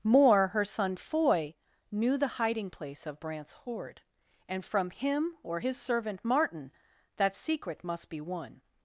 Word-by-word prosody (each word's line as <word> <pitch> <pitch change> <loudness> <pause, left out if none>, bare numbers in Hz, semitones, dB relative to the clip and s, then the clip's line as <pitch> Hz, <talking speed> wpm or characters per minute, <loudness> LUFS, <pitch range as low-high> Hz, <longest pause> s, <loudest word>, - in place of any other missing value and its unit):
More, 220 -5 +8
her 205 +1 +2
son 195 -2 -1
Foy 180 - +2 0.4
knew 235 +6 +2
the 280 -3 -1
hiding 225 -3 0
place 145 -4 -10
of 150 -1 -8
Brant's 155 -2 -8
hoard, 240 -2 -9 0.5
and 185 0 -4
from 190 -4 0
him 290 - -1
or 170 0 -4
his 255 +6 -1
servant 235 -4 -1
Martin 230 - +1 0.5
that 195 -1 +3
secret 200 - -3
must 170 -1 -5
be 155 - -7
won. 170 +2 -7
200 Hz, 155 wpm, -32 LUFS, 170-250 Hz, 0.5 s, More